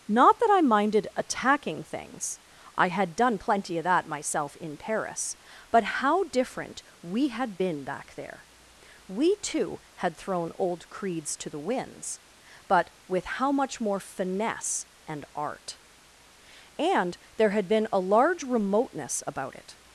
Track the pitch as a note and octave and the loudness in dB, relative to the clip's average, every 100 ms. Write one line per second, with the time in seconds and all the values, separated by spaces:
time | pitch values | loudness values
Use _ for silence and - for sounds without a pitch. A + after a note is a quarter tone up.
0 | - A3 D#4+ G#4+ A4+ G4 D4 G#3 G#3 G#3 | 2 8 8 8 6 6 6 4 4 2
1 | F3 - - - C4 C#4+ G#3 D3 D#3 C#3 | 0 -6 -6 -2 2 2 0 -8 -8 -10
2 | D2+ - - - - - - - F3+ F3 | -12 -10 -10 -10 -16 -20 -10 0 2 2
3 | F#3 D#3+ B3 G3+ - G3+ G3 E3 D#3+ F3 | -2 2 0 2 0 -2 0 -4 2 2
4 | D#3+ D3 - E3+ D3 - E3 C#3+ - G#3+ | 0 -8 -4 -4 -4 -8 -12 -10 -4 -4
5 | E2+ - - - - - - A#3 G#3 - | -4 -6 -8 -10 -18 -20 2 2 2 -2
6 | C4+ E4+ F4 B3+ B3+ - C3+ - - - | 2 2 0 -2 -2 -6 -12 -14 -20 -16
7 | E3+ G#3 C#4+ A3+ C4 F3+ F#3 D3 C#3 C3 | -6 -2 0 -2 -6 -2 -2 -2 -6 -10
8 | - - - - - - - - - - | -12 -14 -14 -16 -20 -20 -20 -20 -20 -20
9 | - F#3+ E4 G#4 - D#4 F3+ - - - | -10 0 0 0 -2 -2 -2 -6 -14 -4
10 | F#3 D#3 - F3+ E3 - F#3+ F3 - - | -4 -4 -4 -2 -2 -2 -2 -2 -10 -8
11 | G3 E3 D3+ - D#3+ D3+ D#3 B3 D3+ - | -6 -4 -6 -8 -8 -8 -4 -4 -6 -12
12 | - - - - - - - F3+ E3 - | -12 -12 -16 -20 -20 -20 4 4 4 -8
13 | - F#3 - - C4+ C#4 C4+ - G#3+ G3 | -2 -2 -2 -2 0 2 0 -2 -2 -2
14 | - - F#3 F#3+ A3 - - - - - | -6 -6 -4 -2 -2 -4 -6 -6 -8 -18
15 | - D3+ - - D3 - - - - - | -12 -10 -10 -6 -6 -8 -14 -18 -20 -20
16 | - - - - - - - - D4+ D4 | -20 -20 -20 -20 -20 -20 -18 -4 0 2
17 | F3+ F3 - - A3 G#3 F3+ A3 G#3+ G3 | 0 -6 -16 2 2 4 2 2 2 0
18 | F#3 G#3+ D4 F4 C4 B3 G3 G#3 C4+ D#3 | 4 6 6 2 -2 0 2 2 0 -4
19 | B2+ - - C#3+ C3+ - - - - | -6 -6 -6 -6 -8 -10 -20 -20 -20